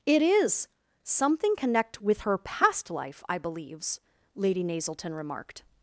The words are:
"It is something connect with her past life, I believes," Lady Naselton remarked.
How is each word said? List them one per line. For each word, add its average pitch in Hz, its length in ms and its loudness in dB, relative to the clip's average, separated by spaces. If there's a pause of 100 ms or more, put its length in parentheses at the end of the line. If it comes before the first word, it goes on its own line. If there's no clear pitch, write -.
"It 294 160 6
is 339 460 2 (360)
something 311 520 2
connect 226 460 0
with 208 200 2
her 202 180 0
past - 540 0
life, 139 380 -8
I 180 100 -4
believes," 160 640 -6 (340)
Lady 190 280 0
Naselton 165 520 -4
remarked. 147 480 -10 (200)